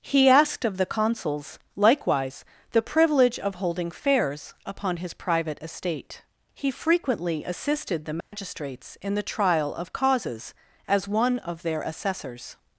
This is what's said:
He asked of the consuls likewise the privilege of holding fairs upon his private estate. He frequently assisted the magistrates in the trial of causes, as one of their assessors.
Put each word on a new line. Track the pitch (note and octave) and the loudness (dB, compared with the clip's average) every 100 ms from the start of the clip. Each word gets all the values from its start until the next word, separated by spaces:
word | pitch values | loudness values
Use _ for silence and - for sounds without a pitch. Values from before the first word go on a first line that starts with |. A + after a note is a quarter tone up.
He | - C#4 C4 | 2 4 8
asked | C4 D4+ - | 6 6 0
of | A3 F#3 | -4 0
the | F#3 | -2
consuls | - G#3+ A3+ E3 D3 D3 - _ | 0 0 0 -2 -4 -8 -18 _
likewise | - G#3 D4 - C#3+ C3+ - - _ _ | 4 4 4 2 0 -2 -8 -20 _ _
the | A#3 | 0
privilege | - D#4+ D#4+ D4 B3 - | 2 2 4 6 4 2
of | G3+ | -4
holding | F#3 F#3 E3+ E3+ | -2 -2 -2 -4
fairs | - C#4 C4+ D3+ D3 - - | -2 2 2 2 -2 -12 -14
upon | - - G3 E3+ | -12 -4 -4 -4
his | F3 | -6
private | - - E3 D#3 D3+ | -6 -2 0 0 -6
estate. | D#3 - F3+ D#3 - - _ _ _ | -10 -6 -4 -4 -8 -20 _ _ _
He | - C#4 | -4 -4
frequently | - D#4+ E4+ - C4+ E3+ D#3 | -2 0 2 2 -2 -2 -4
assisted | - F3+ - D4 - E3 D#3 | -4 -4 -2 -4 -2 -4 -4
the | |
magistrates | D#3 - G3 G3 - C#3+ B2+ - - | -6 -8 -14 -12 -8 -8 -8 -14 -10
in | G3 | -4
the | G3+ | -4
trial | G#3 - G3 D#3+ D3 - | -4 0 2 4 2 -4
of | F3 | -8
causes, | - C4 C4 D3 A2+ - - _ _ - | 0 2 2 0 -6 -10 -20 _ _ 0
as | G3+ G3 | 0 2
one | G#3 B3 B3 | 0 2 0
of | - E3 | -4 -4
their | E3 D#3+ | -2 -2
assessors. | - - G3 F#3 C#3 A#2+ - - _ | -4 -4 -4 -4 -8 -10 -14 -18 _